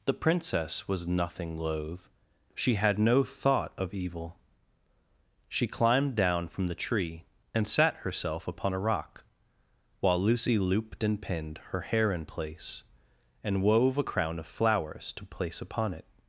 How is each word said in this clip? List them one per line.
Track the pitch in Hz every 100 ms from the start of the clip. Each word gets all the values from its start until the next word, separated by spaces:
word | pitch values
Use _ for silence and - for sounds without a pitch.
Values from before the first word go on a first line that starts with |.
The | -
Princess | - 160 175 - 87 80 - -
was | 95 85
nothing | 90 85 - 82 80
loath. | 80 78 76 87 _ _ _ _ _
She | - -
had | 104 104 104
no | 110 127
thought | 131 - 139 127 78 -
of | 92
evil. | 101 90 85 82 - _ _ _ _ _ _ _ _ _ _ _
She | - 117
climbed | - 117 131 143
down | 113 92 87 85
from | - 90
the | 85
tree | - 113 85 80 - _ _
and | 113 104
sat | - 156 -
herself | 95 - 82 80 -
upon | 85 98
a | 95
rock, | 104 92 - - _ _ _ _ _ _ _ _
while | 95 90
Lucy | 101 120 - 110
looped | 92 98 110 -
and | 107 104
pinned | - 85 78 78 -
her | 92
hair | - 113 110
in | 87
place | 80 - 78 80 - - - - _ _ _ _
and | 107 98
wove | 98 110 131 131
a |
crown | 135 - 82 82
of | 78
flowers | - 113 104 80 82 -
to | - 95
place | - 85 -
upon | 90 - 110
it. | 82 - _